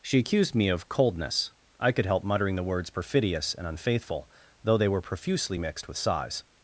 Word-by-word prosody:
She 135 - +2
accused 170 - +3
me 105 -3 +4
of 90 -3 -1
coldness. - - +2 0.3
I - - +4
could - - +1
help 95 0 +1
muttering 100 -1 +1
the 90 - -2
words 90 -1 -2
perfidious 95 - 0
and 85 - -9
unfaithful, 115 +9 -2 0.4
though 110 +1 +5
they 105 -1 +4
were 100 -1 +1
profusely 135 - -2
mixed 80 -2 -6
with - - -8
sighs. - - -1
95 Hz, 190 wpm, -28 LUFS, 90-110 Hz, 0.4 s, though